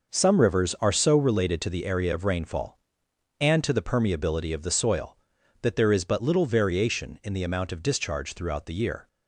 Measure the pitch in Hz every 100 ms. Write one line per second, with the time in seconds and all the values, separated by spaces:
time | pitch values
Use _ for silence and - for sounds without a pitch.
0 | _ - 185 202 107 92 90 - 107 -
1 | 160 151 139 104 90 85 - 87 92 92
2 | 90 82 98 90 78 80 - _ _ _
3 | _ _ _ _ 147 160 147 117 - 123
4 | 110 82 82 80 80 78 82 - 117 85
5 | - _ _ _ _ _ 120 - 110 101
6 | 90 113 123 175 151 113 101 87 113 -
7 | - - 104 95 87 90 92 85 107 139
8 | - 73 69 - 85 76 - 85 110 -
9 | - _